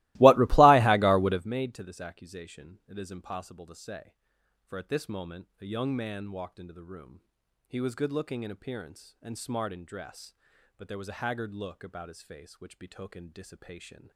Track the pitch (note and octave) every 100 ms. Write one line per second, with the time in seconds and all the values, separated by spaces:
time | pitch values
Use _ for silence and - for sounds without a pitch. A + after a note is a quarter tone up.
0 | _ - B2+ B2+ A#2+ - D3 C#3 A2+ G#2+
1 | G2+ G2 F#2+ F#2 G#2 B2 C3 A#2 F2+ -
2 | F2 - F2 F#2 D#2+ - D2+ F2+ _ G2
3 | F#2 F#2 - F#2 F#2 F2+ E2 E2+ - G2
4 | - _ _ _ _ _ _ F#2+ - D3
5 | - G2+ F2 F2 G2 _ G2+ A2 C3+ B2+
6 | A2 G2+ G2+ F#2 F2+ - F2+ E2+ E2+ F#2
7 | C2+ D2+ _ _ _ _ _ B2 B2+ A#2+
8 | C#3+ C#3+ D3+ B2+ A2 G2+ - B2 D#2 -
9 | - _ A2+ A2+ - A#2 G#2+ F2+ E2+ G2+
10 | D2+ - - _ _ _ _ _ G2+ G2+
11 | G2 - A#2+ A#2+ A2 G2+ G2 E2 F#2+ F2
12 | E2+ E2 - D2+ E2+ - F#2 - F#2 -
13 | F#2+ F#2 F2 D#2+ F#2 E2+ - F2 - -
14 | -